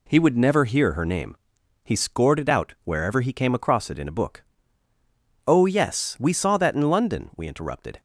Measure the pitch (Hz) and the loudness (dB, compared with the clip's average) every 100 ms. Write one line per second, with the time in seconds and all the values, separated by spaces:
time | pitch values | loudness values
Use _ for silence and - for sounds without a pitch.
0 | _ 151 165 120 127 147 123 139 123 73 | _ 4 4 4 4 4 2 2 0 0
1 | 85 90 67 - _ _ _ _ - 113 | -2 -4 -6 -14 _ _ _ _ -6 -4
2 | - - 123 151 147 127 78 - - 78 | -2 2 2 2 0 -2 -2 -12 -6 -4
3 | 85 127 127 - 127 123 - 120 - 71 | -2 -2 -4 -2 -2 0 0 0 -2 -10
4 | 71 82 98 - _ _ _ _ _ _ | -8 -4 -6 -8 _ _ _ _ _ _
5 | _ _ _ _ - 175 185 196 151 - | _ _ _ _ 2 4 4 2 -2 -4
6 | - - 135 175 196 202 175 143 147 185 | -8 -2 -2 0 0 2 0 0 0 0
7 | 233 98 - - 80 - 78 64 - - | 0 -4 -8 -10 -10 -8 -8 -8 -12 -14